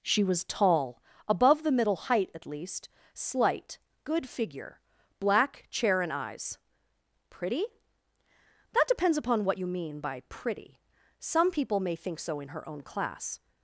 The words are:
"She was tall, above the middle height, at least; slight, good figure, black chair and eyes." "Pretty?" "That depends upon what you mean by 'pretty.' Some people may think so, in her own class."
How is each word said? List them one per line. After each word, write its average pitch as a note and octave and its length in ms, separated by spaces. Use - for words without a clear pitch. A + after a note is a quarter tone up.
"She - 200
was F#3 200
tall, D#3 580
above B3+ 360
the D#4 80
middle A3+ 240
height, G#3 380
at - 140
least; D3 420
slight, - 640
good D4+ 240
figure, C#3+ 520
black G#3 500
chair F#3+ 320
and E3+ 100
eyes." B2+ 460
"Pretty?" B3 360
"That C#5+ 140
depends E4+ 300
upon A#3 280
what F#3+ 140
you F#3 100
mean E3 320
by C3+ 300
'pretty.' - 500
Some F4 320
people A3 280
may F3 160
think E3 240
so, D3+ 200
in C#3 100
her D3+ 180
own D3 140
class." - 580